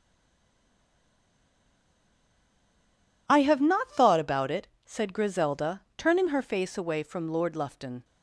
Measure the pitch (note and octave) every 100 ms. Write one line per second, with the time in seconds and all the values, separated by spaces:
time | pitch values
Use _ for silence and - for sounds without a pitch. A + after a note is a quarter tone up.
0 | _ _ _ _ _ _ _ _ _ _
1 | _ _ _ _ _ _ _ _ _ _
2 | _ _ _ _ _ _ _ _ _ _
3 | _ _ - D4 C#4 C#4+ D4 G4 C5 -
4 | A#3+ E3 D3 C#3 C3+ E3+ - _ _ -
5 | G#3 F#3 G#3 F#3 D3+ C#3+ D3+ F#3+ _ -
6 | D#4+ F4 F#4 C#4 - G3+ F#3 - E3+ D#3
7 | D3+ F3+ D#3+ E3 E3+ D#3 C#3+ - C3 B2
8 | - _